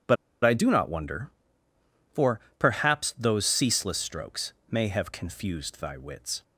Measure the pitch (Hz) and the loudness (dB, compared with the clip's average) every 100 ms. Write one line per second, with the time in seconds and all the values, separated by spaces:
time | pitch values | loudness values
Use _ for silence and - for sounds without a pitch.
0 | - 123 _ _ 120 120 240 156 76 82 | 2 0 _ _ 2 4 2 2 0 -4
1 | 73 76 139 _ _ _ _ _ _ _ | -4 -8 -10 _ _ _ _ _ _ _
2 | _ - 131 113 _ _ 139 107 147 147 | _ 2 2 2 _ _ 2 4 2 2
3 | - - 117 107 98 - 127 - 98 85 | -2 0 2 2 0 2 2 2 -2 -4
4 | - 82 - - - _ _ 113 110 98 | -6 -8 -8 -8 -10 _ _ -2 0 0
5 | 92 - 85 - 101 82 71 - 73 69 | -4 -6 -10 -6 -4 -4 -8 -8 -10 -10
6 | 69 71 - - _ | -14 -12 -8 -8 _